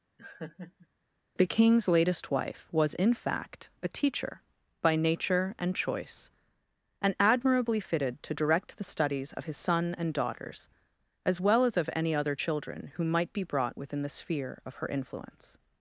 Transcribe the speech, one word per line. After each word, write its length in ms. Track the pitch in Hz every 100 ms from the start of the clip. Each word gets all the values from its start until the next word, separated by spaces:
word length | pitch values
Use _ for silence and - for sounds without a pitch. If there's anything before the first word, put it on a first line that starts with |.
| _ _ - - 165 - 180 _ _ _ _ _ _ -
The 100 | 185
King's 400 | - 226 233 202
latest 440 | 170 170 175 -
wife 360 | 135 - - -
was, 240 | 160 151
in 180 | - 208
fact, 560 | 233 - - - - - _
a 60 | 180
teacher 520 | - 285 - - - _ _ _ _
by 140 | 165
nature 580 | 160 160 165 - 180 185 -
and 160 | 175
choice, 560 | 185 - 110 - - - _ _ _ _ _ _ _
and 160 | 196 185
admirably 600 | 202 247 262 254 233 220
fitted 440 | - 156 135 143
to 120 | -
direct 440 | 151 151 165 - -
the 100 | 190
studies 460 | - 147 139 135
of 100 | -
his 140 | - 151
son 400 | - 170 170 175
and 160 | 165
daughters, 540 | 147 123 - - - - _ _ _ _ _ -
as 140 | 180
well 240 | 190 233
as 120 | 247 185
of 140 | 151
any 200 | 160 165
other 220 | 151 147
children 580 | 139 - 151 - - - -
who 80 | 165
might 260 | 170 175
be 120 | 202
brought 340 | 180 143 123 -
within 240 | 139 143
the 80 | 143
sphere 520 | - - 156 131 - -
of 100 | -
her 120 | -
influence. 680 | 139 131 - - _ - - _ _